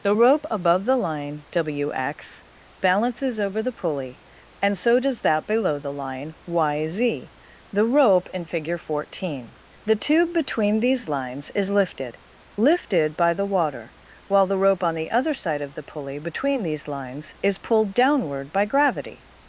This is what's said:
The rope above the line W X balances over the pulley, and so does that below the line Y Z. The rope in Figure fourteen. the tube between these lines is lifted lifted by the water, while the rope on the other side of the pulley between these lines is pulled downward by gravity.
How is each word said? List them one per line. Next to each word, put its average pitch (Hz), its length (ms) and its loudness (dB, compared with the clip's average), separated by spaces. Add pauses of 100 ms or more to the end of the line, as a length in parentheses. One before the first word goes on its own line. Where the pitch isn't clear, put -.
The 202 140 2
rope 247 340 4
above 185 360 2
the 262 100 2
line 151 540 -4
W 147 420 -2
X - 500 -6 (380)
balances 226 580 0
over 202 240 -2
the 240 120 -4
pulley, 135 480 -4 (400)
and 202 160 0
so 240 200 4
does 254 220 0
that 156 260 2
below 196 320 0
the 139 140 -6
line 139 440 -8 (100)
Y 156 420 0
Z. 180 460 -2 (360)
The 202 140 2
rope 233 480 4
in 175 140 -6
Figure 165 320 -4
fourteen. 147 760 -6 (320)
the 214 120 2
tube 330 360 2
between 220 480 0
these 240 300 0
lines 131 440 -4
is 196 160 0
lifted 185 460 0 (400)
lifted 202 580 2
by 170 200 2
the 196 120 -2
water, 151 480 -2 (320)
while 196 200 4
the 190 120 0
rope 190 260 4
on 165 100 0
the 160 180 -4
other 269 220 2
side 151 260 -2
of 143 140 -6
the 151 100 -8
pulley 139 340 -8
between 233 440 -2
these 151 260 -4
lines 139 540 -8
is 196 160 0
pulled 220 340 2
downward 165 640 0
by 202 100 2
gravity. 214 640 -2 (220)